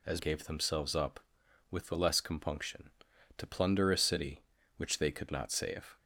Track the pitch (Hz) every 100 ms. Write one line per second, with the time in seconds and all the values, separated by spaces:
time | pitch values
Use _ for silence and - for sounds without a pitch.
0 | - 85 78 76 - 78 - 80 71 82
1 | 71 - _ _ _ _ _ 90 - 85
2 | 87 - - 80 - 73 - - - _
3 | - _ - - - - 92 98 95 90
4 | - 85 71 67 _ _ _ - 82 -
5 | 76 - - 69 58 - 82 98 - -